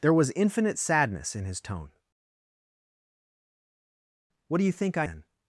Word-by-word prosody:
There 155 Hz, +2 st, +6 dB
was 155 Hz, -5 st, +5 dB
infinite 210 Hz, +2 st, +1 dB
sadness 145 Hz, -, +1 dB
in 100 Hz, -2 st, -7 dB
his 95 Hz, -1 st, -7 dB
tone. 85 Hz, -9 st, -10 dB, 2.6 s
"What 170 Hz, -, 0 dB
do 195 Hz, -, +2 dB
you 190 Hz, -, +3 dB
think 185 Hz, -2 st, -3 dB
I 155 Hz, -, +1 dB
then? 80 Hz, -, -5 dB
155 Hz, 140 wpm, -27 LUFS, -, 2.6 s, There